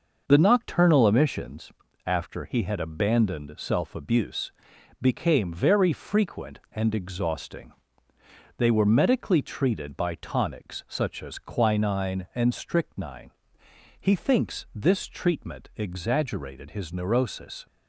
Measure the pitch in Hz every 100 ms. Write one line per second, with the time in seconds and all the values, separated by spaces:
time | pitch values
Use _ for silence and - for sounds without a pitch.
0 | _ _ _ 143 185 240 - - 175 151
1 | 110 113 151 - 60 73 - _ _ _
2 | - 90 - 90 71 123 95 95 82 80
3 | 104 117 104 80 71 71 - 98 85 82
4 | 73 117 67 - - _ _ - - _
5 | 127 - 175 147 92 82 135 202 185 147
6 | - 214 208 - 71 71 _ - 113 107
7 | 90 90 87 78 - - 57 _ _ _
8 | _ _ _ - - - 120 110 104 117
9 | 185 254 - 170 - - 131 90 73 71
10 | 87 85 - 131 95 64 - - _ -
11 | 104 - - - - - 113 107 107 98
12 | 95 95 95 123 120 - - 170 - -
13 | 76 62 - _ _ _ - - - _
14 | - 202 - 247 113 - - 110 135 196
15 | - - 175 170 85 69 - - 104 87
16 | 92 135 147 92 67 67 69 104 82 90
17 | 90 120 123 - - - - _